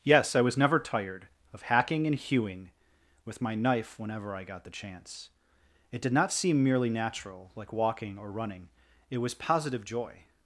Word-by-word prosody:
Yes, 150 -1 +7
I - - +7
was 125 +1 +2
never 145 +4 +6
tired 95 -7 -5 0.3
of - - -16
hacking 155 +6 +3
and 150 - +2
hewing 110 -10 -2 0.5
with 110 +1 -13
my 120 -3 -2
knife 115 0 0
whenever 110 -2 -7
I 95 - -9
got 95 -1 -13
the - - -18
chance: 95 -4 -12 0.6
it 120 - -8
did 130 - -1
not 155 +8 +4
seem 160 -7 +3
merely 130 -2 +3
natural, 105 -5 -5
like 110 -2 -13
walking 110 -2 -2
or 105 0 -12
running, 100 -5 -8 0.4
it 125 - -3
was 120 0 -3
positive 145 -6 -1
joy. 115 +2 -6
115 Hz, 180 wpm, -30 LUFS, 100-130 Hz, 0.6 s, Yes